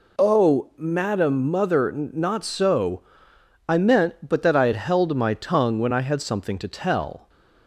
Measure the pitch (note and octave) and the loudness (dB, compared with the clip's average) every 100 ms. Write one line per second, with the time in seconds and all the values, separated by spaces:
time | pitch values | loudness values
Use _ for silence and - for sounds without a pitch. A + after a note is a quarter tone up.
0 | _ - G3+ G#3+ F3+ C3+ - - D#3+ E3+ | _ 0 2 4 4 4 -2 -10 -4 -2
1 | G3 G#3 D#3 C3+ C3 F3+ G3+ D#3+ A2+ C#3 | -2 0 0 0 0 0 0 0 0 -4
2 | D3 D#3 E3+ G#3+ - - F#3+ D3+ F2+ F#2 | -6 -4 -4 -4 -8 -2 0 2 -2 -6
3 | _ _ _ _ _ _ - E3+ G3+ B3 | _ _ _ _ _ _ -2 2 4 4
4 | E3+ - - D#3 E3+ D3 B2 G#2+ D3+ F3+ | 2 -4 -4 0 2 4 2 0 0 0
5 | F3 C#3 A2+ G#2 - E3+ A#2+ A2 A#2+ B2 | 2 0 0 -2 -2 0 2 0 0 -2
6 | B2+ C#3+ - G#2+ G2+ F#2+ G2+ - F3+ B2 | -2 -6 -4 -6 -4 -8 -8 -6 -4 -2
7 | D2 - _ _ _ _ | -4 -12 _ _ _ _